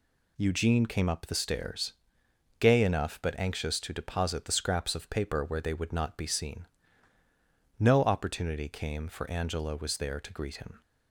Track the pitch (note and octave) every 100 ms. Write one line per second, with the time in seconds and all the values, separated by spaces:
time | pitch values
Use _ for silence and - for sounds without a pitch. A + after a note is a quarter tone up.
0 | _ _ _ - G2 F#2 A2+ A#2+ A2+ -
1 | F2+ E2 - - - C#2 - - - _
2 | _ _ _ _ _ _ A2+ A#2+ G2+ E2
3 | D2+ - F2 - F#2 - D#2+ - - -
4 | - F#2+ F2+ E2+ - - - F2 - E2
5 | - A2 G2+ D2 D2 D#2+ D#2+ D#2+ D#2+ E2
6 | D#2 - D#2 - D2 D#2+ F2 _ _ _
7 | _ _ _ _ _ _ _ - G#2+ C3+
8 | A#2 G2 F2 - F2 D2+ D2 - D#2 D2+
9 | D#2 - - F2 E2+ E2+ D#2 D2+ D#2 -
10 | C#2+ C#2+ - F#2 C#2+ - - - _ _
11 | _